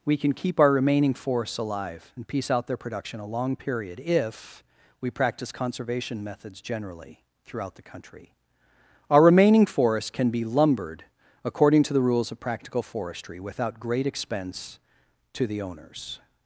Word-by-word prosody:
We 150 -1 +1
can 145 0 +1
keep 180 +4 -5
our 145 -2 +8
remaining 140 0 +3
forests 120 -3 -4
alive 100 -7 -7
and 120 -2 -13
piece 140 -2 -4
out 120 -2 0
their 130 - -4
production 115 -1 -9
a 105 - -11
long 125 +5 -4
period 115 -11 -7
if 165 -10 -3 0.4
we 125 - -3
practice 125 0 -2
conservation 120 -3 -6
methods 100 -1 -13
generally 100 -8 -10 0.2
throughout - - -9
the - - -22
country. - - -20 0.8
Our 145 +1 +9
remaining 200 +6 +9
forests 110 - 0
can 125 -2 0
be 115 0 -3
lumbered 125 - +1 0.4
according 150 0 +5
to 145 - -5
the 135 - +4
rules 120 -2 +1
of - - -12
practical - - -5
forestry 85 - -9
without 110 +4 -6
great 120 +4 -2
expense 95 -8 -7 0.5
to 130 - -2
the 105 -1 -6
owners. 90 -5 -11
120 Hz, 155 wpm, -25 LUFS, 105-140 Hz, 0.8 s, Our